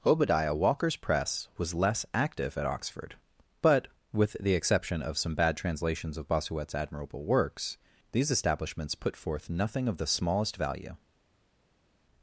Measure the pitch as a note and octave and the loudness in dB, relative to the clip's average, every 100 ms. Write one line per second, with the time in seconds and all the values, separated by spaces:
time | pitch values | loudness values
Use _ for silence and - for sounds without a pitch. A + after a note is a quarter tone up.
0 | - D#3+ C#3+ D#2+ D#2 D2+ G2 C#3 E3 - | 4 4 4 4 2 2 2 2 -2 -2
1 | - D2+ C#2 - - - F2 E2+ F#2+ A2 | 0 0 0 -6 -10 -6 -4 2 2 0
2 | - G#2+ D3 - C#2 D2 C#2 - - - | -4 -2 -2 -2 -4 -2 -4 -4 -8 -10
3 | - - _ _ _ _ E3 C3+ - _ | -14 -16 _ _ _ _ 4 4 2 _
4 | _ G#2+ G#2 - G2 F2+ - G2 - E2 | _ 2 2 2 2 2 4 2 2 -4
5 | D2 D2+ E2 D#2 E2 D#2 F2+ D2+ E2 D#2+ | -2 -4 -2 2 2 2 -2 0 -2 -2
6 | E2 D#2 D#2 D#2+ - D#2+ D2 D2 D2+ D2 | -4 -8 -2 -2 0 -6 -4 -6 -6 -6
7 | C#2+ D2+ D2+ B2+ D#2 - - - _ _ | -8 -8 0 2 2 -4 -10 -10 _ _
8 | _ A2+ D3 C3+ E2 D#2 D#2 - D2 - | _ -2 0 0 0 0 -2 -4 -6 -4
9 | - - - D2+ - E2+ G#2+ C3+ B2+ E2+ | -4 -4 -4 -4 -4 -2 -2 0 -2 -2
10 | D#2 - E2+ G2 G#2+ - C#2+ C#2 - - | -2 0 0 0 -2 -2 -4 -4 -10 -16
11 | _ _ _ _ _ _ _ _ _ _ | _ _ _ _ _ _ _ _ _ _
12 | _ _ | _ _